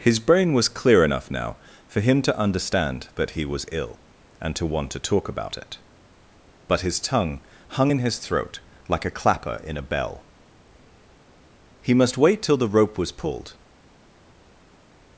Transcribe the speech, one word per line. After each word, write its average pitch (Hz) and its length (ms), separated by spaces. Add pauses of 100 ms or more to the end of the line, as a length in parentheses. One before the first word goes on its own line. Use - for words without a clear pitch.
His 117 160
brain 170 360
was 120 140
clear 104 380
enough 69 240
now 58 280 (280)
for - 140
him 131 240
to 135 120
understand 90 760
that - 180
he 80 140
was 69 260
ill, 71 280 (420)
and 80 140
to 85 100
want 76 260
to - 80
talk - 300
about - 280
it; - 200 (920)
but 92 140
his 92 180
tongue 82 400 (280)
hung 135 240
in 143 80
his 120 200
throat - 440 (260)
like 85 160
a 90 60
clapper - 520
in 78 140
a 71 60
bell. 67 440 (1600)
He 127 120
must 123 220
wait 165 260
till 147 140
the 123 140
rope 107 280
was 87 140
pulled... - 440 (1600)